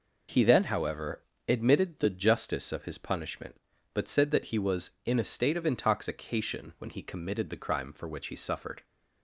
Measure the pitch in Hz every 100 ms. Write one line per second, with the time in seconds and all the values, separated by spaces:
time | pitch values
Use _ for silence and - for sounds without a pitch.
0 | _ _ - 127 110 147 165 98 78 76
1 | 76 - _ _ - 120 117 151 185 160
2 | 104 92 98 117 - 73 - 76 - -
3 | - 90 78 - - - _ _ _ -
4 | - - 147 143 - 110 98 92 - _
5 | - 127 107 - 127 170 165 127 - 104
6 | - - - 113 - - - - 120 98
7 | - 92 87 107 90 85 - 73 67 -
8 | 82 76 - - - 82 - - _ _
9 | _ _